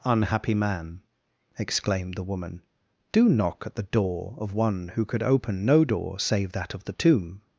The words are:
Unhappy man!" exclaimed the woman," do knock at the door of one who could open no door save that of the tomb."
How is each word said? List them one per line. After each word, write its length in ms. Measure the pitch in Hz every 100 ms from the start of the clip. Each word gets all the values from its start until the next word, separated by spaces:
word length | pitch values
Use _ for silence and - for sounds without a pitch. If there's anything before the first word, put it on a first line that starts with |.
Unhappy 500 | 127 113 98 107 -
man!" 480 | 104 104 92 82 87 _ _ _ _ _ -
exclaimed 580 | 104 - - 95 90
the 80 | 90
woman," 380 | 92 95 85 87 _ _ _ _ _
do 180 | 214 240
knock 340 | 123 90 -
at 100 | -
the 80 | -
door 520 | 98 113 95 87 92 113
of 160 | 101
one 360 | 101 113 92 87
who 100 | 113
could 160 | 110 117
open 440 | 110 135 - 95
no 200 | 107 156
door 340 | 147 95 87 92
save 340 | - 104 95
that 200 | 92 87
of 120 | 98
the 80 | -
tomb." 500 | - 165 127 85 98 _